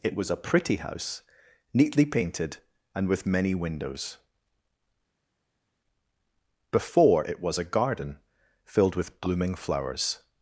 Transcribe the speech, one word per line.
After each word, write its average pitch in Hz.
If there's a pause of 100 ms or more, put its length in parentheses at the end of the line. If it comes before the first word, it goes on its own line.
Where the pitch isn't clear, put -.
It 104
was 92
a 85
pretty -
house, - (520)
neatly 147
painted 85 (380)
and 95
with 92
many 95
windows. 78 (2500)
Before 107
it -
was 85
a 87
garden 107 (460)
filled 95
with -
blooming 90
flowers. 67 (220)